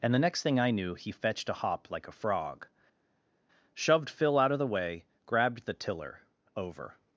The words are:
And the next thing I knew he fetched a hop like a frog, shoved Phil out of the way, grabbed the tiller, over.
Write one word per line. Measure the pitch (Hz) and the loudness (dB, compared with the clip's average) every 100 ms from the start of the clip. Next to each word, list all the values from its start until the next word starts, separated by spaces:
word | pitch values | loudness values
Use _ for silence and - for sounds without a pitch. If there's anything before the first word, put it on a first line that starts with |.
And | 120 | 4
the | 127 | 4
next | 165 - | 2 0
thing | 156 127 | 0 2
I | 123 | 2
knew | 107 92 | 2 -2
he | 87 110 | -6 -10
fetched | - 113 110 - | -4 -4 -2 -6
a | |
hop | 101 104 85 - | -4 -2 -4 -6
like | 82 - | -10 -10
a | |
frog, | - 110 95 76 69 - _ _ _ _ _ _ _ _ _ _ | -6 -2 0 -2 -10 -18 _ _ _ _ _ _ _ _ _ _
shoved | - - 160 139 | -4 4 4 2
Phil | - 151 143 | 0 4 4
out | 131 | 4
of | 143 | 2
the | 135 | 0
way, | 101 87 85 _ _ | 0 -2 -6 _ _
grabbed | - 117 123 113 | -2 2 2 0
the | - | -8
tiller, | - - 85 71 - _ _ _ - | -6 -6 -6 -8 -14 _ _ _ -8
over. | 90 76 58 - _ | -8 -10 -14 -16 _